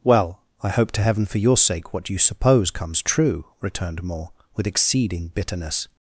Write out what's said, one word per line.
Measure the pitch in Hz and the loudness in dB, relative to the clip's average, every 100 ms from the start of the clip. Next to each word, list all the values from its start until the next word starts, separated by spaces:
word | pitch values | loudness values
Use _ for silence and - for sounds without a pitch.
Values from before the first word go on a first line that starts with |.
"Well, | 120 117 87 92 _ _ | 6 4 4 -6 _ _
I | 101 | -2
hope | 107 113 | 0 0
to | - | 2
Heaven | 104 107 104 | 2 2 -2
for | 107 | 2
your | 113 131 | 2 4
sake | - 85 - | 2 -2 -6
what | 95 - | -10 -6
you | 92 | 0
suppose | - - 127 131 87 | 0 2 4 4 4
comes | - 85 80 | -4 -6 -4
true," | - - 156 80 - _ | -2 2 0 0 -8 _
returned | 101 - 87 82 | -8 -6 -6 -6
Moore, | 87 82 82 - _ | -6 -8 -10 -16 _
with | - 101 | -6 -4
exceeding | - - 135 110 87 82 | -2 0 0 0 -4 -6
bitterness. | 98 92 92 80 - - _ | -6 -4 -6 -6 -8 -10 _